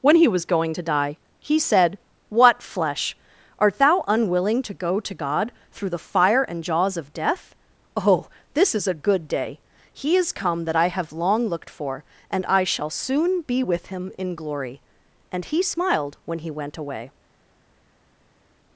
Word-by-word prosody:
When 295 +4 +7
he 335 0 +8
was 180 -7 0
going 165 -2 +1
to 175 - -5
die, 145 -1 -1 0.2
he 305 +2 +2
said, 195 - +4 0.3
"What, 240 +3 +7
flesh! - - -3 0.4
art 210 +1 +3
thou 305 +5 +6
unwilling 210 +2 +2
to 205 -5 -8
go 185 +3 -2
to 200 - -6
God 155 - -2 0.2
through 195 -2 -5
the 175 -2 -6
fire 215 +9 +4
and 170 -7 -7
jaws 180 +3 +1
of 145 -4 -7
death? 160 - -3 0.4
Oh! - - +3 0.2
this 345 - +4
is 210 -2 -1
a 165 -5 -2
good 190 -6 +1
day. - - -4 0.3
He 310 +6 0
is 365 -2 +3
come 170 -3 -2
that 165 0 -3
I 165 +2 +5
have 180 -3 -4
long 200 +8 +1
looked 170 -4 -6
for, 135 -1 -7 0.3
and 190 -1 -1
I 190 -1 +4
shall 155 -4 -1
soon 330 - 0
be 250 +1 0
with 175 -9 -1
Him 185 0 -7
in 185 -1 -4
glory." 145 -5 -7 0.5
And 180 -1 -5
he 330 +4 0
smiled 340 - -1
when 165 -1 -5
he 165 0 -7
went 150 0 -8
away. 140 -5 -8
185 Hz, 175 wpm, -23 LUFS, 160-230 Hz, 0.5 s, he